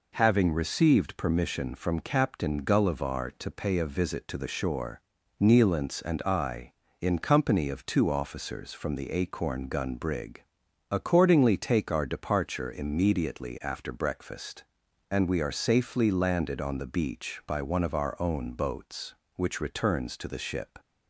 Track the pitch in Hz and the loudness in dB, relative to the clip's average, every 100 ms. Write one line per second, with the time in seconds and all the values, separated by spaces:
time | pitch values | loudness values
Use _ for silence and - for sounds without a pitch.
0 | _ - 113 101 90 80 82 - 160 123 | _ 4 4 6 4 2 -2 2 6 6
1 | 76 - 87 82 85 - 65 - 90 82 | 2 -2 0 2 0 -2 -6 -4 -2 -2
2 | - 135 131 - 78 73 69 104 98 73 | -2 0 -2 -2 -4 -2 2 2 2 0
3 | 69 65 64 _ - - 104 90 80 71 | -4 -4 -6 _ -10 -4 -2 0 0 0
4 | 85 76 - 69 65 - 92 69 58 55 | -2 -2 -6 -8 -6 -4 -2 -2 -6 -10
5 | _ _ _ _ 104 120 107 80 69 - | _ _ _ _ 6 8 6 2 -2 -6
6 | - 82 95 92 69 60 62 _ _ _ | -4 -2 0 -2 -2 -6 -14 _ _ _
7 | 90 87 - 147 - 98 71 67 - 143 | -2 0 4 2 4 0 0 -6 -2 2
8 | 95 71 71 71 - 53 - - 82 67 | 2 0 -4 -8 -10 -10 -12 -8 -4 -4
9 | 67 87 92 - 80 65 67 76 65 62 | -2 -2 -2 -2 -4 -4 -4 -4 -4 -4
10 | 82 67 55 - _ _ _ _ _ 101 | -4 -4 -8 -16 _ _ _ _ _ -4
11 | - 170 185 160 123 98 - 117 - 80 | 2 4 6 6 6 2 2 0 2 -2
12 | 69 78 - 104 85 - 64 - 73 78 | -2 -6 0 0 0 -6 -6 -4 -2 2
13 | 101 90 78 - 64 60 71 67 - 60 | 4 4 0 -4 -10 -6 -6 -6 -8 -4
14 | 73 69 - 53 - - _ _ _ _ | -4 -4 -12 -12 -12 -16 _ _ _ _
15 | _ 98 90 90 73 - - 120 120 123 | _ 0 2 2 0 -2 2 2 2 0
16 | 113 92 92 90 71 67 71 67 65 87 | 2 2 2 0 0 -2 -4 -4 -4 -2
17 | 73 - - - - 76 69 90 85 78 | -2 -4 -12 -14 -6 -6 -2 0 0 0
18 | 71 - 87 76 62 60 69 62 - - | -2 -2 -2 -2 -4 -4 -4 -4 -12 -14
19 | - _ _ - 90 - 73 - 110 78 | -14 _ _ -4 -4 -2 -6 -2 0 0
20 | 62 - 73 64 - 67 - - _ _ | -4 -8 -8 -8 -6 -8 -8 -16 _ _